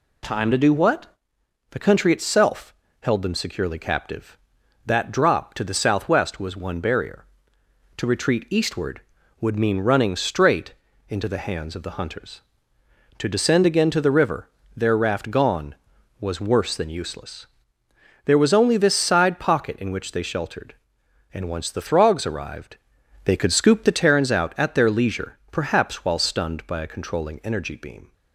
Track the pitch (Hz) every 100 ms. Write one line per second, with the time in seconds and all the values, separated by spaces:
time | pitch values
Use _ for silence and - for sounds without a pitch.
0 | _ _ - 110 110 123 147 147 185 311
1 | - _ _ _ _ _ _ - - 202
2 | 180 160 - 214 208 - - _ _ _
3 | - 104 92 85 92 - 92 80 - 80
4 | - - - _ _ _ _ _ - 117
5 | - 117 165 113 - - 95 95 120 98
6 | - 156 90 - 95 90 92 85 95 120
7 | 62 50 _ _ _ _ _ _ _ -
8 | 120 120 - 117 - 208 214 - 71 -
9 | _ _ _ _ 113 104 110 98 101 135
10 | 110 90 - - 185 95 - - _ _
11 | _ 101 92 92 - 85 78 87 80 -
12 | 80 - - - _ _ _ _ _ _
13 | _ _ 110 98 - 170 180 160 156 156
14 | 143 143 127 71 - _ _ - 113 110
15 | 110 101 - 131 135 87 73 - _ _
16 | _ _ 98 85 101 117 95 - 80 85
17 | 85 - - - - _ _ _ _ _
18 | _ _ - 147 147 208 240 226 196 -
19 | - 175 185 180 - 156 - - 98 95
20 | - 92 87 92 82 - - - _ _
21 | _ _ _ 98 90 85 - - - 160
22 | 220 196 87 76 73 76 - - _ _
23 | _ - - 92 95 - 214 220 - -
24 | 160 143 131 101 82 - 147 - 117 107
25 | 120 - - - _ - 143 180 - -
26 | 92 85 - - 82 80 - 82 80 -
27 | - 87 78 78 110 110 85 76 69 53
28 | - _ _